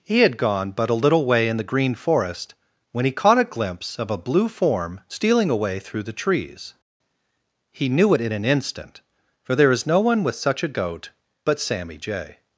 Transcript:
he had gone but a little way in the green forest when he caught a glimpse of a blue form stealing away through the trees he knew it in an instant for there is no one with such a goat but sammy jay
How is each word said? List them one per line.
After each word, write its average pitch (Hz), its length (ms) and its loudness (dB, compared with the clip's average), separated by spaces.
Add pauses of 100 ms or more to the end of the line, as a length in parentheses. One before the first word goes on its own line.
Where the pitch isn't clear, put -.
he 220 160 0
had 165 180 4
gone 98 340 0
but 110 180 -2
a 117 60 4
little 147 300 2
way 117 220 4
in 113 100 -2
the 110 60 -4
green 131 320 0
forest 113 580 -2 (380)
when 120 140 -2
he 131 60 2
caught 208 260 4
a 247 80 2
glimpse 95 540 -6
of - 120 -4
a 104 60 -2
blue 160 320 0
form 95 580 -2
stealing 220 420 0
away 101 300 -2
through 107 240 -8
the 107 100 -10
trees 98 600 -4 (960)
he 135 180 -4
knew 180 240 4
it 127 100 4
in 113 120 -4
an 104 120 -4
instant - 560 -2 (420)
for 131 120 -2
there 139 160 6
is 120 160 0
no 165 140 2
one 226 220 2
with 147 120 -2
such - 280 -2
a 165 60 -4
goat 87 420 -6 (340)
but 147 140 0
sammy 87 380 -6
jay 80 420 -8 (180)